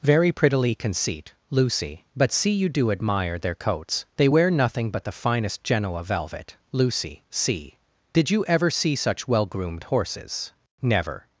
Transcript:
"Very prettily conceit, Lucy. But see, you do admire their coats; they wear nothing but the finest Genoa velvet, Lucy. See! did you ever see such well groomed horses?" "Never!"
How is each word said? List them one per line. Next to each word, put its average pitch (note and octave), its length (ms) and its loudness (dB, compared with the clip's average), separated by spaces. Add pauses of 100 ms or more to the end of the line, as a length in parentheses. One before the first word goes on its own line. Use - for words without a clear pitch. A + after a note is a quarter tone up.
"Very D#3 300 4
prettily C3 460 2
conceit, - 600 -4 (160)
Lucy. B2 540 0 (100)
But B2+ 160 2
see, - 220 0
you F#3+ 160 2
do C3 220 2
admire F#2+ 460 0
their F2 180 -2
coats; - 500 -4 (120)
they C#3+ 120 6
wear D#3+ 240 4
nothing B2 400 0
but G2+ 140 -6
the G#2 80 -8
finest A#2 520 -2
Genoa G2+ 380 -2
velvet, F2 540 -6 (140)
Lucy. B2 600 -2
See! D#2 480 -4 (340)
did D#3+ 180 2
you G#3 160 2
ever E3+ 240 2
see D#3 260 -2
such - 320 -4
well A2 180 2
groomed E2+ 380 -6
horses?" - 680 -4 (300)
"Never!" E2+ 460 0 (120)